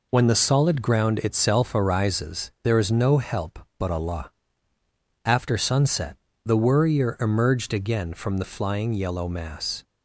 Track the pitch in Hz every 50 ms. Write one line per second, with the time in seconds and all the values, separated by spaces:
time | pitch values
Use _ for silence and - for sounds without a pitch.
0 | _ _ - 123 120 117 113 - - - 139 139 151 175 165 131 104 120 117 110
1 | 110 110 110 107 - 104 - - - 117 104 117 123 - - 110 98 95 90 95
2 | 98 101 95 - - 82 87 - - - _ _ _ 117 113 113 104 95 113 117
3 | 123 131 147 143 117 - - 98 82 80 _ - - _ _ _ 95 90 85 80
4 | 80 85 85 82 82 - _ _ _ _ _ _ _ _ _ _ _ _ _ _
5 | _ _ _ _ _ 110 120 127 - - 120 95 - - 127 139 143 131 - -
6 | 87 - - _ _ _ _ _ _ 110 113 110 110 123 135 147 160 160 156 143
7 | 131 117 113 - 120 107 107 110 120 127 131 120 - - 113 104 95 107 113 107
8 | 90 82 80 - - 104 98 95 92 - - - 104 98 101 104 107 117 113 101
9 | 95 90 90 90 87 87 87 85 82 82 80 78 - - - - _ _ _ _